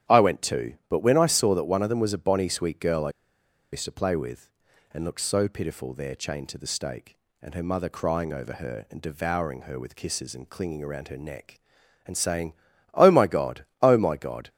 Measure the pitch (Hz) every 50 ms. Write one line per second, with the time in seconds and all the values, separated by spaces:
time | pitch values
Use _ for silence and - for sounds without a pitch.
0 | _ - 113 120 104 92 73 - - - - 64 57 60 - _ _ _ - 78
1 | 95 120 135 160 170 160 - - - 104 95 87 73 78 92 95 104 107 120 117
2 | 110 104 104 90 - 98 95 95 95 87 - - 90 85 76 _ - 85 82 80
3 | 76 71 - _ _ _ _ _ _ _ _ _ _ _ - - - - - -
4 | 101 92 90 78 65 60 60 - - _ _ _ _ _ _ _ _ _ - 73
5 | 82 87 - - - - - 101 101 95 - - 92 80 73 - 65 64 65 67
6 | 71 67 65 - - - 76 73 67 - - 69 73 71 - - - 71 62 57
7 | _ - _ _ _ _ _ _ - - 80 90 85 87 92 92 87 82 - -
8 | - 85 80 85 85 80 71 67 60 58 65 - 73 64 60 53 53 _ - 80
9 | - 82 73 - 85 82 87 87 85 76 65 65 65 - 65 64 64 - - -
10 | - 82 - - 67 64 - 64 64 _ - - 95 87 78 76 71 71 73 69
11 | 69 - 67 67 73 78 71 62 _ - - _ _ _ _ _ _ _ _ _
12 | _ - 92 - - 95 85 85 85 80 - _ _ _ _ _ _ _ - -
13 | 170 190 180 139 107 85 - 76 69 64 60 - - _ _ _ - 131 127 113
14 | 98 82 76 69 - 65 60 58 - - _